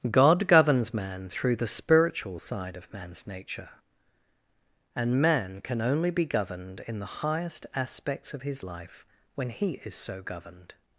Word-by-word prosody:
God 155 - +6
governs 145 -9 +6
man 95 -2 -6
through 120 +5 0
the 120 - -2
spiritual 160 - +3
side 90 +1 -5
of 90 - -18
man's 90 -1 -11
nature, 95 -1 -10 1.3
and 120 +2 +1
man 125 - +2
can 115 +2 -4
only 150 +9 +1
be 175 -1 +1
governed 95 - -4
in 110 -3 -6
the 100 +9 -7
highest 160 +1 -3
aspects 135 +2 -4
of 135 - -10
his 140 -4 -6
life 85 -2 -12 0.3
when 125 -3 -3
he 180 - -3
is 105 -4 -6
so 95 - -4
governed. 90 0 -12
120 Hz, 155 wpm, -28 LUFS, 95-150 Hz, 1.3 s, God